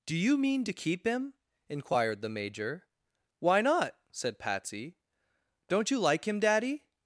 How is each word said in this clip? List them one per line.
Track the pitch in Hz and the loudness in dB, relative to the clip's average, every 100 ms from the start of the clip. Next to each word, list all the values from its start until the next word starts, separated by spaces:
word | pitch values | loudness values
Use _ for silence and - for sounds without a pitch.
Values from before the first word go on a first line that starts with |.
"Do | - | -2
you | 165 208 285 | 0 2 4
mean | 269 269 | 2 0
to | 226 | -2
keep | - 156 180 | -4 -2 -2
him?" | 226 247 277 _ _ _ _ | -2 -2 -6 _ _ _ _
inquired | 147 - 123 113 104 | -10 0 2 2 -2
the | 110 | -6
Major. | 110 104 107 107 170 _ _ _ _ _ _ | -6 -6 -6 -8 -8 _ _ _ _ _ _
"Why | 170 196 | 2 4
not?" | 240 339 147 _ _ | 4 2 0 _ _
said | - 123 104 | -6 -6 -4
Patsy. | 113 98 - 104 139 _ _ _ _ _ _ _ _ | -4 -4 -6 -10 -12 _ _ _ _ _ _ _ _
"Don't | 190 220 | 0 2
you | 269 | 2
like | 165 160 214 | 4 2 0
him, | 208 | 0
Daddy?" | 214 214 247 294 _ _ | 2 2 0 -6 _ _